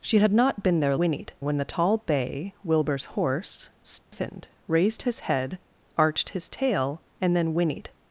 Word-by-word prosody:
She 220 - +4
had 210 0 +5
not 240 -2 +4
been 180 -3 +4
there 140 -2 +2
whinnied 170 -4 -1
when 145 0 0
the 140 - 0
tall 180 +8 +2
bay, 150 - -2
Wilbur's 155 -5 +1
horse, - - -3
stiffened, - - -8 0.2
raised 180 +7 +2
his 245 -2 -2
head, 130 +8 -2 0.4
arched 155 -1 +3
his 185 -3 -5
tail, 165 - 0 0.2
and 180 -2 +3
then 165 -2 +1
whinnied. 165 -3 -1
170 Hz, 165 wpm, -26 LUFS, 150-200 Hz, 0.4 s, had